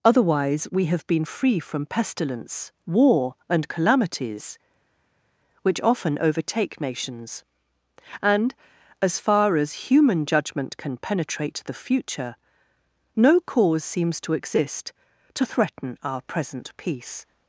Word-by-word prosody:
Otherwise 155 - +4
we 190 0 +2
have 170 0 -1
been 160 -2 +1
free 240 +2 +1
from 150 -1 -5
pestilence, 160 - -4
war, 170 - +4
and 165 -3 +1
calamities, 165 - 0 1.1
which 190 -1 +1
often 195 -11 +2
overtake 160 +6 -1
nations; 125 -4 -6 0.8
and, 205 +5 +3 0.4
as 190 -2 +1
far 210 -4 +4
as 150 - -3
human 255 - +6
judgment 145 -2 -1
can 135 -4 -6
penetrate 155 - -3
the - - -6
future, 145 - -3 0.8
no 280 +11 +7
cause 180 - +2
seems 170 -3 -1
to 160 - -4
exist 475 - -2 0.4
to 265 - +1
threaten 155 - -2
our 130 -1 -5
present 135 -3 -6
peace. 140 -9 -7
165 Hz, 115 wpm, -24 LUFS, 145-215 Hz, 1.1 s, no